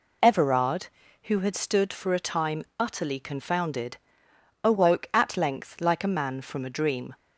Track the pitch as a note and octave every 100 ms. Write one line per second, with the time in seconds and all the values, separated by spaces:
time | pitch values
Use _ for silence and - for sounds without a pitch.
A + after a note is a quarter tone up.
0 | _ _ A#3 G#3 C#3+ B2+ B2+ F3 - _
1 | _ _ - G#3 G3 - - G3+ G3 -
2 | F#3 F3+ - E3+ D#3 D#3 - - A3+ -
3 | D#3 C3 - C#3 - B2 A#2 B2 A#2+ -
4 | _ _ _ _ _ _ A3 G#3 F3 F3
5 | - A3 A#3+ - D3+ C3+ - - E3+ E3+
6 | G3 F3+ C#3 C3 - C#3 C3 B2+ D#3 B2+
7 | B2+ - _